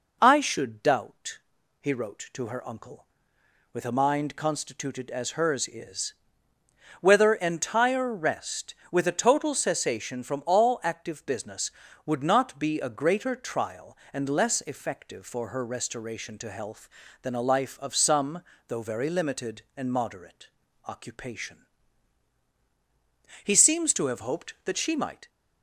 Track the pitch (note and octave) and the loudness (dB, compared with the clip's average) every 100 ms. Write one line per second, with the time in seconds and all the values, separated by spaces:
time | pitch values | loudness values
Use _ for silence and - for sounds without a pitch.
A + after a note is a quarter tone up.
0 | _ _ A#3+ D4 C4 - B2+ A2 D3 B2+ | _ _ 8 8 4 -2 -4 0 2 2
1 | G#2+ _ - - _ _ _ _ C#3+ B2 | 0 _ -14 -14 _ _ _ _ -4 -2
2 | G#2+ - - - A2+ B2 - A2+ B2 C#3+ | -4 -8 -16 -8 -8 -6 -8 -12 -14 -20
3 | _ _ _ _ _ _ _ A#2+ A#2+ B2 | _ _ _ _ _ _ _ -8 -2 2
4 | C#3 D3 D3 - D#3 D3 - - C#3 C3 | 2 2 -2 -2 -2 -2 -8 -8 -8 -8
5 | A#2+ B2 A#2+ - E3 C3+ - A2+ A2+ F#2+ | -8 -6 -6 -2 0 0 -4 -8 -12 -8
6 | - _ _ _ _ _ _ _ - - | -8 _ _ _ _ _ _ _ -20 2
7 | F3+ G3+ G#3+ A3 E3+ E3 - A3 B3 C4 | 8 8 8 4 0 -2 0 2 2 2
8 | B3+ G#3 D3+ A2 - - - - - F3 | -2 0 0 -2 -8 -10 -12 -20 0 2
9 | E3+ E3+ A3+ D4 D#4 C4+ G#3 E3 D#3 A2+ | 2 4 4 4 2 0 0 0 -2 -2
10 | - B2+ A#2+ C#3+ E3 F#3+ A#3 B3 E3+ D#3+ | -6 -10 -6 -6 2 4 4 2 -4 -4
11 | - D3+ - A#2 G#2+ F#2+ - - - - | -10 -10 -6 -6 -6 -8 -8 -8 -20 -12
12 | - D3+ D3 A3+ B3+ C#3+ D3+ D#3 C3+ G#2+ | -4 -2 4 2 2 -4 -4 -2 -6 0
13 | D3 G#3 C4 A#3+ - C#3+ G2+ F#2 - - | 2 2 -2 -6 -4 -4 -4 -6 -20 -20
14 | - C#3+ C#3 D3 A3+ - - C3+ D#3+ C#3 | -10 -6 0 2 2 0 -4 -8 -8 -10
15 | - G2 F#2+ A#2+ G#2+ B2+ A#2 A#2+ - A#2+ | -14 -16 -10 -8 -6 -6 -6 -6 -6 -8
16 | A2 A2+ - G#2+ A2+ G2 G#2 A2 - - | -8 -10 -10 -12 -12 -10 -10 -12 -20 -20
17 | - - C3+ B2 B2 C3+ C3 - C#3 - | -20 -10 -6 -2 2 2 0 -8 -6 0
18 | - D3+ C#3 E3+ - _ _ A#2 A2+ A2 | 4 2 2 -8 -16 _ _ -6 -4 -4
19 | D3 F3+ D#3 B2 A#2+ G#2+ _ - B2+ B2 | -2 0 -2 -4 -8 -10 _ -8 -2 -2
20 | A2+ F#2+ F2 _ - _ _ _ - - | -2 -8 -20 _ -20 _ _ _ -12 -12
21 | - - B2+ A2 - E2+ _ _ _ _ | -14 -12 -12 -10 -12 -14 _ _ _ _
22 | _ _ _ _ _ _ _ _ _ _ | _ _ _ _ _ _ _ _ _ _
23 | _ _ _ - - G3 - E4 D#4+ - | _ _ _ -10 2 6 6 6 0 0
24 | C#3 A#2+ G#2+ E3 - - - F#3 - D#4+ | 0 -2 -4 -6 -6 -10 -6 -2 -2 -2
25 | G2+ - - _ _ _ | -2 -6 -20 _ _ _